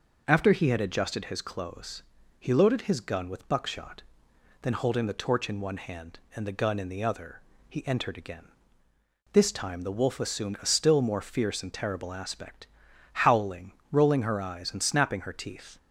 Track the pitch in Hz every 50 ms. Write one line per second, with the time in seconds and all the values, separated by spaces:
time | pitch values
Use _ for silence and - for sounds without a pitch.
0 | _ _ _ _ _ - 151 160 - 226 190 - 170 135 120 110 107 92 - -
1 | 95 - - 107 95 - 95 92 - - - 95 87 87 - - - - - -
2 | - _ _ - - - _ _ - - 123 135 185 220 262 233 - - 185 117
3 | - - 101 92 90 90 92 - - - 147 127 - - - - - - - -
4 | - - - _ _ _ _ _ _ _ _ _ - 127 113 - - 120 117 120
5 | 117 104 - - - - 123 120 - - 110 101 98 95 98 95 - - 90 85
6 | 82 85 - - _ _ - 117 107 101 98 - 117 110 107 101 95 90 92 98
7 | 110 113 104 - 87 78 - - - - _ - - _ - 151 - 143 131 117
8 | - - 92 - 85 - 85 82 - - _ _ _ _ _ _ _ _ _ _
9 | _ _ _ _ _ _ - 202 202 - - - - 92 90 87 90 95 98 110
10 | 127 135 - - 120 - - - 110 101 101 - - - - - - 156 160 143
11 | 127 113 104 98 - - - 123 113 101 - - - 92 - - - 104 95 87
12 | 90 90 90 95 92 - - - 90 - - - - _ _ _ - - - -
13 | - - - - - 143 123 110 104 98 90 87 92 95 - _ _ _ 143 143
14 | 151 147 147 139 110 113 107 101 95 92 90 87 90 - - 101 - - - 147
15 | 139 - 107 98 - 95 90 - - 101 95 - - - - - _ _